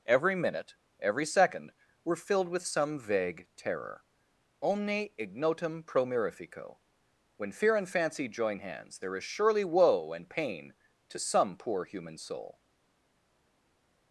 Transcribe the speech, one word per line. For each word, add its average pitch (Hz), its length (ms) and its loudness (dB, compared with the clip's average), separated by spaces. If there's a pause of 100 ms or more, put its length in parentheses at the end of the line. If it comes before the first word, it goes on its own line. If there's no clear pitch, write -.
Every 147 300 4
minute, 104 380 -2 (260)
every 117 280 0
second, 98 460 2 (300)
were 170 120 0
filled 185 340 0
with 175 160 -4
some 151 340 -2
vague 92 560 -2
terror. 64 460 -6 (580)
Omne 208 540 -2
ignotum 160 720 -2
pro 131 220 2
mirifico. 107 720 -4 (600)
When 101 140 -6
Fear 220 240 4
and 190 140 0
Fancy 156 380 0
join 107 320 -2
hands, 78 420 -12
there 95 180 -4
is 90 80 -6
surely 214 400 2
woe 139 480 6
and 85 160 -12
pain 80 440 -6 (360)
to - 100 -10
some 107 380 2
poor 98 260 -2
human 82 340 -10
soul. - 420 -10 (1500)